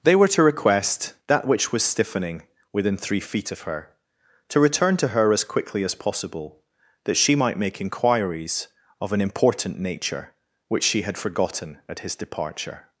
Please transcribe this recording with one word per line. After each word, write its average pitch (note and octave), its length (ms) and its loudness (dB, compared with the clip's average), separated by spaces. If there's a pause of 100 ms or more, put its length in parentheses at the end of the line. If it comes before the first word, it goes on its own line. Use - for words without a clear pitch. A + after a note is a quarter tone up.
They E3+ 120 8
were G3 140 6
to F3 140 4
request G#2+ 680 2 (140)
that C#3 180 2
which B2+ 260 0
was A#2 120 0
stiffening E2+ 600 -2 (300)
within G2+ 240 0
three G2+ 220 -4
feet - 320 -6
of F#2+ 100 -10
her D#2 280 -8 (600)
to - 100 2
return E3 380 4
to D3 120 0
her A2 220 4
as G#2 120 2
quickly - 400 -4
as F#2 120 -4
possible - 680 -8 (420)
that G2 140 0
she - 180 4
might B2 240 0
make G2 200 -4
inquiries F#2+ 880 -2 (320)
of G2+ 140 -4
an G2+ 80 2
important G2 580 0
nature E2+ 540 -6 (360)
which - 140 0
she G#2+ 200 0
had F#2 160 -6
forgotten F2+ 580 -4 (100)
at - 120 -12
his - 160 -8
departure. - 720 -10 (140)